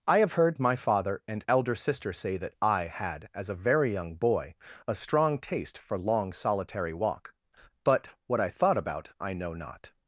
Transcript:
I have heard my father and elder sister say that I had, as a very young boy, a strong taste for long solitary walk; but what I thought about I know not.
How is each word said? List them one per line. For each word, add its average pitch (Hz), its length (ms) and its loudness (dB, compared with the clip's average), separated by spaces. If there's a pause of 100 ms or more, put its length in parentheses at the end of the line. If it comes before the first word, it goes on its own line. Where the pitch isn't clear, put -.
I 175 120 6
have 208 140 4
heard 165 260 4
my 127 160 4
father 98 520 0
and 107 220 -6
elder 123 260 4
sister - 380 -4
say 95 240 -4
that 87 240 -6
I 98 260 2
had, 82 480 -8
as 98 140 -8
a 101 60 -4
very 120 380 2
young 85 220 -6
boy, 87 400 0 (320)
a 110 80 -2
strong 151 440 0
taste - 380 -6
for - 220 -6
long 98 340 0
solitary 95 600 -2
walk; 90 420 -4 (480)
but - 280 2 (160)
what 117 140 0
I 92 80 2
thought 180 280 2
about 78 420 -4
I 98 140 -4
know 87 200 -4
not. - 380 -12 (160)